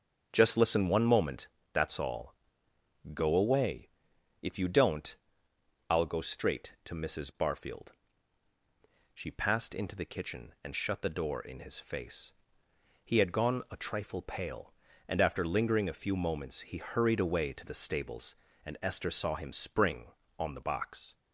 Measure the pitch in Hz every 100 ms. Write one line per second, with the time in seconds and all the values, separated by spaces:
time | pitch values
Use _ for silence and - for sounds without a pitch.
0 | _ _ _ - 113 117 113 107 92 101
1 | 117 117 76 64 - _ _ 78 76 -
2 | 69 58 58 _ _ _ _ _ _ _
3 | 80 78 78 85 107 139 113 65 - _
4 | _ _ _ _ 87 - 90 113 120 76
5 | - - _ _ _ _ _ _ _ 82
6 | 85 82 - - 104 73 - - - 85
7 | 78 - 71 _ 78 73 - - - _
8 | _ _ _ _ _ _ _ _ _ _
9 | _ - 78 - 101 113 - - 101 98
10 | 85 - - 65 58 _ 71 69 - 98
11 | 95 78 78 65 - 65 65 - - 69
12 | 60 - - _ _ _ _ _ _ _
13 | - 117 92 98 117 127 - - - 104
14 | 101 92 - - 87 60 - _ _ -
15 | - 92 90 - 82 98 113 110 98 -
16 | 98 95 87 78 65 - - - - 117
17 | 117 107 90 85 71 - - - - 76
18 | 67 58 - - _ _ 78 76 95 -
19 | 87 - 85 78 73 - - - 95 60
20 | 60 _ _ - 78 65 78 69 - -
21 | - - _